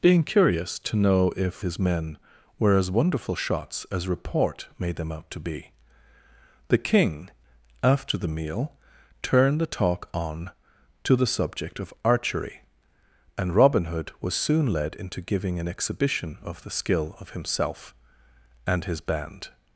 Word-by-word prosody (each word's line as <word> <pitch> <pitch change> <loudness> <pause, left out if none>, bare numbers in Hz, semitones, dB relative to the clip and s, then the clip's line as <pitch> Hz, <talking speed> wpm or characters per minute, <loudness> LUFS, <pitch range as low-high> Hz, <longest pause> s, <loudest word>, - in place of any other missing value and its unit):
Being 175 -1 +7
curious 145 - +3
to 110 - -2
know 95 -3 +5
if 95 +2 -3
His 90 -4 -3
men 85 -5 -1 0.4
were 100 -2 +5
as 95 -1 +2
wonderful 120 - +1
shots - - -3
as 95 -1 -3
report 90 - -1
made 85 -1 -3
them 80 -1 -5
out 80 +1 -11
to 85 - -8
be, 80 -1 -7 1.0
the - - +5
king, 80 +5 +2 0.5
after 135 -4 +3
the 85 -3 -3
meal, 100 - -4 0.5
turned 135 +4 +4
the 165 - 0
talk 90 0 -1
on 85 +1 -5 0.5
to 130 - +6
the 130 -1 +3
subject 120 - -2
of - - -8
archery, 120 +1 +1 0.8
and 90 -2 -1
Robin 135 -4 +7
Hood 80 -1 -5
was - - -2
soon 150 -6 +3
led 75 -2 -2
into 95 -1 -8
giving 90 -2 -2
an 85 - -4
exhibition 85 - -1
of - - -10
the - - -11
skill 80 0 -1
of - - -14
himself - - -3 0.7
and 90 0 0
his 85 -4 -4
band. - - -5
90 Hz, 150 wpm, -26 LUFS, 85-120 Hz, 1.0 s, Being